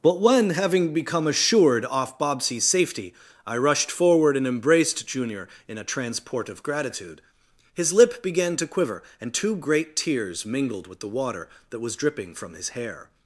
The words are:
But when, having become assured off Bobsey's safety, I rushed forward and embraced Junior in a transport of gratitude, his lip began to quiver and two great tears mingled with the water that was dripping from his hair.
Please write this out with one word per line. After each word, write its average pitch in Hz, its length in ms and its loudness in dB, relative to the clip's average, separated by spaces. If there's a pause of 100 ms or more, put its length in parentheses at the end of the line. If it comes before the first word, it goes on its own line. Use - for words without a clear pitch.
But 175 180 4
when, 220 320 4
having 175 420 2
become 156 340 0
assured 143 580 4
off 131 320 -4
Bobsey's 135 480 -2
safety, 143 480 0 (320)
I 113 120 -4
rushed 139 340 0
forward 165 440 4
and 131 120 0
embraced 143 580 2
Junior 113 420 -8 (200)
in 110 100 -12
a 107 60 -12
transport 117 680 -6
of 98 140 -16
gratitude, 127 580 -8 (520)
his 170 200 -2
lip 240 300 6
began 175 340 0
to 165 100 -4
quiver 120 360 -4 (160)
and 120 140 -10
two 214 220 -2
great 156 400 -2
tears 113 500 -4
mingled 110 420 -4
with 92 120 -18
the 107 80 -10
water 110 420 -6 (200)
that 117 100 -10
was 113 160 -6
dripping 110 380 -2
from 85 200 -14
his 78 160 -10
hair. 120 420 -10 (140)